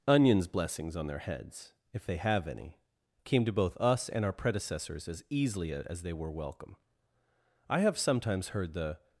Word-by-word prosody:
Onions 130 -10 +8
blessings 85 -3 -3
on 80 -2 -4
their 70 -1 -5
heads, - - -9 0.2
if - - -8
they 95 - -2
have 100 -1 +1
any - - -10 0.4
came 125 -4 +4
to 115 - +1
both 95 -4 +1
us 125 +1 +3
and 115 -2 0
our 95 - 0
predecessors 105 0 -3
as 85 -1 -8
easily 120 - 0
as 85 +5 -7
they 85 -1 -6
were 80 0 -6
welcome. 75 -3 -9 0.9
I 180 - +3
have 210 0 +4
sometimes 115 -9 +1
heard 90 -6 -4
the 80 -3 -5
95 Hz, 175 wpm, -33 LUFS, 80-120 Hz, 0.9 s, Onions